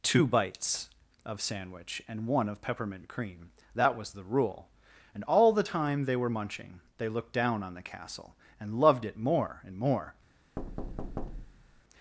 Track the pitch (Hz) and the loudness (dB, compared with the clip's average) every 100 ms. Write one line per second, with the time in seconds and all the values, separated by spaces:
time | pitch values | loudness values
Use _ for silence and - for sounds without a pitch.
0 | - 185 139 113 95 - - - - _ | 6 6 6 4 2 -4 -4 -4 -6 _
1 | _ _ - 104 - 101 92 90 87 - | _ _ -10 -6 -6 -6 -8 -14 -12 -12
2 | - 110 113 139 104 101 - - 110 95 | -8 -6 0 2 2 -2 -6 -4 -4 -8
3 | - - 107 85 85 _ _ 113 131 117 | -10 -8 -8 -10 -18 _ _ 2 2 2
4 | 101 101 92 131 110 87 - _ _ - | -8 -12 -2 2 2 -2 -18 _ _ -20
5 | - - - 175 226 214 190 170 147 143 | -14 -10 2 6 8 6 0 0 0 0
6 | 131 123 123 113 104 - 101 92 _ - | 2 2 2 -2 -4 -8 -14 -20 _ -6
7 | 113 113 - 120 120 110 92 87 - 95 | -2 -2 -2 2 2 2 -4 -10 -12 -12
8 | 87 - - - - - 104 113 151 131 | -12 -14 -16 -20 -20 -12 -6 6 6 6
9 | 107 101 120 165 92 - 95 92 135 117 | -2 -4 0 2 0 -6 -12 -2 2 2
10 | 78 - _ _ _ - - - - - | -2 -16 _ _ _ -10 -8 -8 -8 -6
11 | - - - - - - - - _ - | -6 -6 -6 -8 -14 -20 -20 -20 _ -20